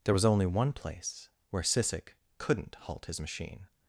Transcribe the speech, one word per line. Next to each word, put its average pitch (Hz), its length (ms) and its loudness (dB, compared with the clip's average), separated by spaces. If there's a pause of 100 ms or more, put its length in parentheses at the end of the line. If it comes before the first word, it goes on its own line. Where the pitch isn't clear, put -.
There 104 120 4
was 95 120 6
only 104 220 6
one 113 260 2
place - 560 -12 (220)
where 92 120 -2
Sissek - 480 -2 (260)
couldn't - 440 -2
halt - 260 -10
his 82 160 -10
machine. 82 480 -10 (220)